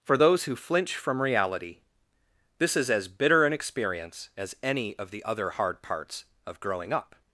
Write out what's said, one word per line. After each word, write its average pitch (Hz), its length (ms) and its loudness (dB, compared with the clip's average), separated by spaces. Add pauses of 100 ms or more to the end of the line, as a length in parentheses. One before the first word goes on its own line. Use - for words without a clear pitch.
For 139 140 4
those 143 280 6
who 131 120 -2
flinch 170 400 -2
from 131 240 -2
reality, 92 580 0 (800)
this 165 160 0
is 127 160 0
as 104 160 2
bitter 151 380 4
an 147 80 2
experience 92 840 -6
as 98 280 -8
any 131 360 -4
of 98 120 -10
the 104 140 -12
other 107 260 -2
hard 90 320 -2
parts - 420 -8 (220)
of 87 140 -12
growing 95 320 -4
up. - 240 -6 (180)